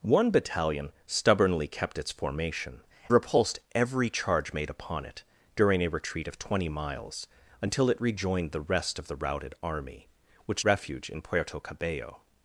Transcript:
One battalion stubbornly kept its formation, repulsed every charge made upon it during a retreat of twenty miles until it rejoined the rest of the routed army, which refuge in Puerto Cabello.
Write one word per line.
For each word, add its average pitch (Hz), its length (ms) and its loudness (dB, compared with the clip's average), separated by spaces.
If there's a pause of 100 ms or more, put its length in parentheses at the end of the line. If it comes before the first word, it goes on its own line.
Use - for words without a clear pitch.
One 190 280 4
battalion 78 580 0 (160)
stubbornly 92 600 4
kept - 320 -6
its 71 100 -8
formation, 73 720 -6 (280)
repulsed - 520 4 (120)
every 123 380 0
charge 80 420 0
made 76 160 -2
upon 76 360 -8
it - 180 -14 (320)
during 98 260 4
a 87 60 2
retreat 80 400 -4
of - 120 -10
twenty 92 300 -2
miles 76 600 -6 (320)
until 127 280 2
it 117 120 2
rejoined 92 500 0
the 78 160 -6
rest 90 320 0
of 78 80 -8
the 73 100 -8
routed 71 460 -4
army, 76 460 -6 (360)
which - 200 -4
refuge 98 460 0
in - 140 -8
Puerto 82 360 -2
Cabello. 80 600 -8 (220)